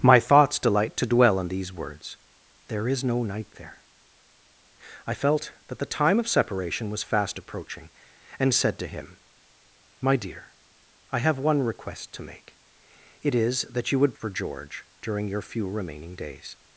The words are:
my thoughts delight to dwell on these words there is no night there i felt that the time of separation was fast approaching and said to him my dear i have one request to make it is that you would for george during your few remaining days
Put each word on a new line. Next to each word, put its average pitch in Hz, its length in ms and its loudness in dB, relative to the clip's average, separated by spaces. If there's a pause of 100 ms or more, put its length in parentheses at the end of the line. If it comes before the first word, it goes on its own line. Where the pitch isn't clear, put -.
my 127 160 10
thoughts 143 380 6
delight 107 400 0
to 131 100 -2
dwell 117 320 6
on 87 120 -2
these 92 240 -6
words 76 420 -10 (520)
there 110 200 -2
is 131 160 -2
no 123 180 0
night 107 340 -4
there - 280 -18 (1200)
i 117 80 -2
felt 147 380 0 (160)
that 120 100 -10
the - 160 -6
time 165 240 4
of 233 80 -2
separation 101 640 -2
was 104 140 -6
fast 104 340 0
approaching 82 520 -12 (480)
and 135 160 2
said - 240 0
to 90 80 -6
him 82 320 -12 (840)
my 135 160 2
dear 95 380 -10 (580)
i 120 60 -2
have 135 200 0
one 147 240 2
request - 520 -6
to - 80 -12
make - 340 -16 (680)
it 143 120 0
is 120 320 0
that 120 260 -4
you 135 80 2
would 135 160 2
for 110 180 -8
george 73 560 -8 (140)
during 104 300 -4
your 101 120 -2
few 110 240 -4
remaining 90 480 -6
days 73 440 -12 (180)